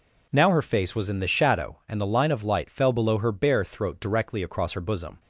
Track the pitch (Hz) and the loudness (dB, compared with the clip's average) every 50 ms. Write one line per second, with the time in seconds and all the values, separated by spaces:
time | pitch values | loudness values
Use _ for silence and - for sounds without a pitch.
0 | _ _ _ _ _ _ - 139 160 196 180 156 123 - - 104 92 - - 113 | _ _ _ _ _ _ 2 4 4 6 4 2 0 2 0 0 0 0 -2 -2
1 | 98 98 101 95 95 90 - - 156 139 117 90 71 50 - _ _ - 107 104 | -2 -2 -2 -2 -2 -2 0 2 2 2 2 0 -2 -8 -12 _ _ -8 -6 -4
2 | 104 98 107 120 143 160 147 110 104 107 101 87 - - _ - 135 131 123 117 | -2 0 2 2 2 2 0 -2 0 0 0 0 -2 -6 _ 0 2 2 2 2
3 | 113 107 110 107 104 117 107 95 - 147 135 110 92 - - - 107 92 76 - | 0 0 0 2 0 -2 -2 0 0 2 2 2 0 -4 -4 -4 -4 -4 -4 -6
4 | - 101 104 113 113 - - 107 90 - - - 90 85 - 98 87 95 110 87 | -4 0 0 0 -2 -2 -4 -6 -6 -4 -2 -4 -2 -2 -2 -6 -4 -2 -4 -4
5 | 82 76 50 - _ | -4 -10 -14 -16 _